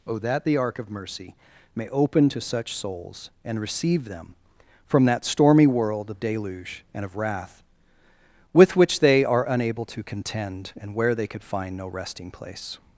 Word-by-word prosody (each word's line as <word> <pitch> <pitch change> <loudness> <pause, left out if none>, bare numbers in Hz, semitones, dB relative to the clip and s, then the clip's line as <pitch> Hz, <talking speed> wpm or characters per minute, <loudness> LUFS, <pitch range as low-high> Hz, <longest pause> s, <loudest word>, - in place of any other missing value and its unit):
Oh 115 - -5
that 125 +8 -3
the 150 -2 +2
ark 125 -2 -3
of 110 -4 -10
mercy 95 -2 -11 0.4
may 115 -1 -7
open 145 +1 +3
to 120 - -7
such 115 -1 -5
souls, 90 -4 -10
and 115 -2 -6
receive 165 +8 -1
them 95 -6 -15 0.5
from 140 -3 +4
that 120 -1 +1
stormy 150 0 +6
world 110 -4 -1
of 100 - -12
deluge 105 -5 -7
and 100 -1 -7
of 95 -1 -12
wrath, 105 -4 -7 0.9
with 185 +4 +9
which 180 -1 +4
they 135 -3 +7
are 125 -2 +1
unable 115 -3 -2
to 110 - -11
contend, 100 -2 -8
and 105 0 -13
where 115 +1 +1
they 110 -2 -4
could 110 0 -13
find 95 -3 -7
no 95 0 -10
resting 90 -1 -10
place! - - -12
110 Hz, 175 wpm, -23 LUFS, 100-130 Hz, 0.9 s, with